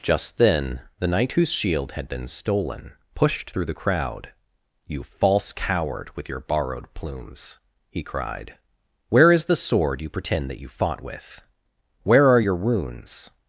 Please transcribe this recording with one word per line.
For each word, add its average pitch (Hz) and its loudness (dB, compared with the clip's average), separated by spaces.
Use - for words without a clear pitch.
Just - 0
then 71 2
the 90 -2
knight 95 0
whose 170 2
shield 73 -2
had 69 -10
been 64 -6
stolen 90 -4
pushed - -2
through 90 -4
the - -6
crowd. 69 -4
'You 69 -6
false - 2
coward 78 -4
with - -10
your 65 -8
borrowed 65 -4
plumes!' - -8
he 82 -8
cried. 55 -8
'Where 147 8
is 170 4
the 175 4
sword 73 0
you 78 -8
pretend 71 -4
that 60 -8
you 69 -12
fought - -2
with? - -14
Where 131 6
are 123 6
your 98 2
wounds?' 85 -2